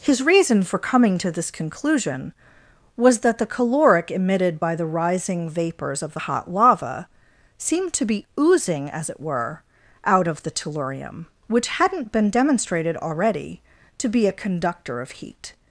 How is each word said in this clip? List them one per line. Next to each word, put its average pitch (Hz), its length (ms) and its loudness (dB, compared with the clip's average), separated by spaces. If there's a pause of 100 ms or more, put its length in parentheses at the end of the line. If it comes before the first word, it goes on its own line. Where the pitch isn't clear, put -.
His 262 220 2
reason 294 400 6
for 185 160 -2
coming 220 400 4
to 180 120 -2
this 165 200 -6
conclusion 156 800 -4 (640)
was 240 220 4
that 226 180 2
the 233 80 0
caloric 240 640 4
emitted 185 500 0
by 165 160 0
the 165 120 -2
rising 170 640 -2
vapors 156 520 -4
of 165 120 -10
the 156 60 -8
hot - 340 -6
lava 190 560 2 (500)
seemed 349 360 -4
to - 120 -2
be 208 220 -4 (120)
oozing, 226 520 2
as 156 180 -8
it - 100 -12
were, 139 440 -4 (420)
out 185 220 4
of 156 160 -6
the 156 80 -6
tellurium, 139 760 -8 (220)
which 240 200 2
hadn't 349 440 -2
been 214 180 2
demonstrated 196 680 0
already 160 680 -4 (340)
to - 100 -4
be 220 200 2
a 190 40 2
conductor 175 720 -4
of 131 120 -12
heat. - 420 -20 (160)